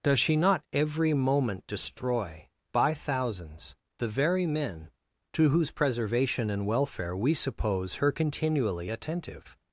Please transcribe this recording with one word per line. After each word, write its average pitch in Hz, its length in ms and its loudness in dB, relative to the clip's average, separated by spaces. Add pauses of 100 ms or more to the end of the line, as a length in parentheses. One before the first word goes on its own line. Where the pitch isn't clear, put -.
Does 139 160 4
she - 160 2
not 175 280 4 (100)
every 156 400 2
moment 131 540 2
destroy, 101 840 -4 (220)
by 143 240 2
thousands, 107 800 -6 (240)
the 120 80 0
very 165 400 0
men, 117 420 -4 (440)
to 156 160 6
whose 156 200 4
preservation 120 800 0
and 101 160 0
welfare 101 500 -2
we 123 200 2
suppose 98 600 -2
her 143 160 2
continually 139 800 0
attentive? 113 720 -8 (140)